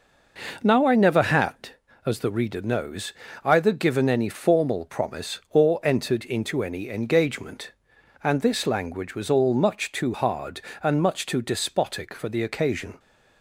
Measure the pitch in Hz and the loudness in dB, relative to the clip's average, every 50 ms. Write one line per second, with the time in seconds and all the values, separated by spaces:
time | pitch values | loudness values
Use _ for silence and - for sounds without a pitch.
0 | _ _ _ _ _ _ _ - - - - - - 208 220 254 294 269 254 226 | _ _ _ _ _ _ _ -14 -14 -14 -12 0 2 4 4 6 6 4 6 6
1 | 202 180 160 165 135 - 151 151 107 - - _ - - - _ _ _ _ _ | 6 6 6 4 4 6 4 4 4 2 -2 _ -20 -20 -20 _ _ _ _ _
2 | _ 131 113 - - 113 101 113 120 107 95 90 95 110 120 104 73 73 73 95 | _ -4 -2 0 -2 -2 0 0 -2 -2 -4 -6 -2 -2 -2 -2 -2 -6 -8 -10
3 | - - - - - - - - - 135 151 165 160 214 196 - - 160 127 135 | -10 -10 -12 -16 -20 -18 -18 -6 2 4 4 6 6 2 0 2 0 0 2 4
4 | 131 131 127 117 113 104 - - - 175 170 165 156 135 110 87 82 _ - - | 2 4 2 2 0 -2 -6 0 2 4 4 4 4 0 -2 -4 -4 _ -4 -4
5 | 85 - - 82 87 - - - _ _ - 151 151 156 170 - - 151 135 110 | -4 -4 -4 -10 -10 -10 -12 -14 _ _ 4 4 6 6 2 2 0 0 0 0
6 | - - 127 117 - - 127 113 110 - - 135 104 87 87 90 101 123 107 104 | 0 0 -2 -2 -2 -4 -4 -4 -4 -2 -2 -4 -4 -4 -6 -8 -8 -8 -6 -6
7 | 117 117 160 165 165 143 127 - - - - - - - _ _ _ _ _ _ | -2 2 2 2 2 2 -4 -8 -12 -14 -14 -16 -18 -18 _ _ _ _ _ _
8 | _ _ _ _ - 151 143 139 139 247 233 - - 139 117 101 90 85 87 95 | _ _ _ _ 0 0 0 2 2 0 0 0 -2 0 -2 -2 -2 -6 -6 -8
9 | 92 87 - 110 107 - 143 135 131 127 120 123 175 214 - - - - - - | -10 -8 -8 -8 -2 2 2 4 4 4 2 2 2 0 0 -2 -10 -8 -6 -4
10 | 160 127 113 - - 117 90 71 69 71 - - - - - - - 156 147 147 | -4 -4 -2 0 -2 -2 -2 -4 -8 -12 -14 -14 -16 -16 -14 -4 0 0 2 2
11 | 165 190 - - - - - 131 117 - 120 - - - _ 190 156 - - - | 2 0 0 -2 -8 -4 -4 -4 -2 -2 -4 -4 -4 -2 _ -2 -2 -2 -4 -12
12 | - - - - - 113 110 117 113 113 - - 160 143 107 - - 92 95 - | -12 -12 -12 -10 -8 -6 -4 -4 -4 -4 -2 -2 0 0 0 -4 -8 -12 -16 -20
13 | _ _ _ _ _ _ _ _ | _ _ _ _ _ _ _ _